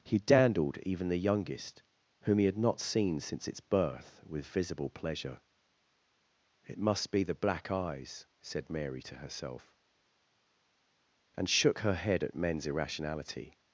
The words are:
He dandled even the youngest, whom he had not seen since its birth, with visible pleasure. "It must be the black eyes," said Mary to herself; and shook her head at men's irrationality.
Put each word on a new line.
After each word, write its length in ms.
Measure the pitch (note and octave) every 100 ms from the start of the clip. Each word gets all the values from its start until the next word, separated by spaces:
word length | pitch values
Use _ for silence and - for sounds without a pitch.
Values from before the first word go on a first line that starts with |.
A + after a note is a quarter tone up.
He 160 | - G#2+
dandled 580 | - C#3 B2+ F#2 C#2+ -
even 300 | F#2 F2+ F2+
the 80 | F2
youngest, 680 | G2 G#2 E2+ C2+ - - _ _ _ _
whom 160 | - G#2
he 80 | G2
had 120 | G2
not 220 | A2+ -
seen 400 | - A2+ G2 D2+
since 280 | - - -
its 120 | -
birth, 640 | _ G2 E2 C2 - - -
with 200 | D#2 C#2+
visible 440 | F#2+ F2 D2+ C#2
pleasure. 500 | - E2 D#2 C2+ B1 _ _ _ _ _ _ _ _ _ _ _ _ -
"It 120 | -
must 340 | G#2 G2+ -
be 140 | G2+
the 100 | F2+
black 360 | E2 G2+ E2+ -
eyes," 560 | F#2+ F2 C#2+ C2 - - _
said 300 | - D#2 C2+
Mary 320 | D#2+ C#2+ C2
to 140 | - B1+
herself; 580 | C#2+ - C#2+ B1 - _ _ _ _ _ _ _ _ _ _ _ _ _ _ _ _
and 140 | - F#2+
shook 300 | - D3+ -
her 160 | G#2
head 280 | F2 G2+ F2+
at 120 | -
men's 320 | C#2+ F2 D#2+ D2
irrationality. 880 | D2 D2 - D2+ D#2 C#2+ B1+ B1+ _ _